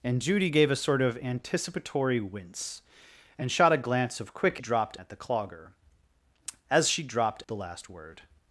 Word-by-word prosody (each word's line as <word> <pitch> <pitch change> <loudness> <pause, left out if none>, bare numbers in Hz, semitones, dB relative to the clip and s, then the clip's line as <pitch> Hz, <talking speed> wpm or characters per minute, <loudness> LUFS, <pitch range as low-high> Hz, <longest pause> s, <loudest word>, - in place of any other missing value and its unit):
And 125 0 -1
Judy 190 +4 +2
gave 150 -2 +6
a - - +3
sort 135 0 +1
of 125 -2 +1
anticipatory 135 0 -2
wince, 100 -4 -9 0.6
and 125 - -4
shot 165 +2 +7
a - - +5
glance 125 -1 -1
of - - -12
quick 190 -6 +1
dropped 115 -3 -2
at 90 - -19
the - - -15
Clogger, - - -5 1.0
as 160 0 +6
she 165 +1 +3
dropped 115 -5 -2
the 110 - -7
last 90 -4 -11
word. 80 0 -18
125 Hz, 170 wpm, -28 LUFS, 110-155 Hz, 1.0 s, shot